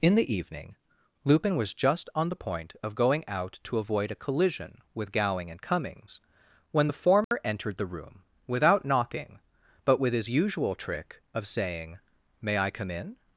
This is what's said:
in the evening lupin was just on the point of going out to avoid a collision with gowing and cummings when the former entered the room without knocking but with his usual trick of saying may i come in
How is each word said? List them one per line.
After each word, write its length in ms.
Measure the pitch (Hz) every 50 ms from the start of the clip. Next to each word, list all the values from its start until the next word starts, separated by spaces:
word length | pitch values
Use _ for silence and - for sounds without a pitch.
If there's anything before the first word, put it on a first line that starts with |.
in 140 | - 170 202
the 180 | 226 - - 110
evening 440 | 90 82 - 76 73 80 85 92 _ _ _ _ _ _ _ _ _ _
lupin 300 | 139 147 160 - 202 185
was 200 | 139 110 98 -
just 340 | - - 131 160 165 - - _
on 140 | 156 160 175
the 140 | 175 - -
point 300 | 107 87 82 80 82 - -
of 140 | - 110 107
going 280 | 117 120 127 143 156 -
out 320 | - 101 95 92 95 - -
to 160 | _ - -
avoid 320 | 113 104 107 107 104 101 104
a 80 | 110
collision 640 | _ - - 135 147 185 180 - - 80 - - - _ _ _
with 160 | 113 107 101
gowing 400 | - 110 104 101 95 92 87 85
and 100 | 82 -
cummings 600 | - - 180 180 139 90 - - - - - - _ _ _ _ _ _ _ _ _ _
when 160 | - 156 147
the 80 | 147
former 480 | 143 - - 180 190 202 220 _ 240 - -
entered 320 | 117 107 104 - 214 95 -
the 100 | 104 87
room 380 | 90 80 76 - - 92 _ _ _ _ _
without 400 | - 123 127 143 165 196 202 -
knocking 520 | 139 139 127 117 - - 147 143 - - - _ _ _ _ _ _ _ _ _
but 140 | - 131 131
with 160 | 135 123 117
his 160 | 117 107 113
usual 440 | 120 143 190 214 - 180 135 101 92
trick 460 | - - - 87 76 - _ - - _ _ -
of 120 | 113 104
saying 520 | - - 117 98 90 87 82 80 80 90 - _ _ _ _ _ _ _ _
may 160 | - 107 104
i 140 | 101 95 98
come 180 | - - 110 92
in 280 | 87 85 110 196 254 _ _ _ _